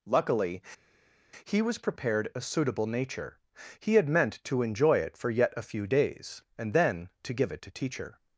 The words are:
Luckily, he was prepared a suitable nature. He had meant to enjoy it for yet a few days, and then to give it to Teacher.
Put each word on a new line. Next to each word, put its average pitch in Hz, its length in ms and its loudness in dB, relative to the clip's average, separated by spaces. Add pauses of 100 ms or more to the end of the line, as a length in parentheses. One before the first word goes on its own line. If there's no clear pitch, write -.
Luckily, 107 560 0 (800)
he 202 160 2
was 220 160 -2
prepared 107 580 -2
a 127 60 -6
suitable 120 440 0
nature. 113 540 -6 (400)
He 214 140 0
had 190 160 6
meant 147 340 2
to 127 180 0
enjoy 120 360 4
it 80 180 -2
for - 140 -4
yet 117 260 2
a 117 80 -6
few 101 240 -6
days, 123 560 -2 (140)
and 110 160 -6
then 107 380 0 (120)
to 131 100 -8
give 113 200 0
it 78 80 -12
to - 100 -18
Teacher. - 480 -8 (180)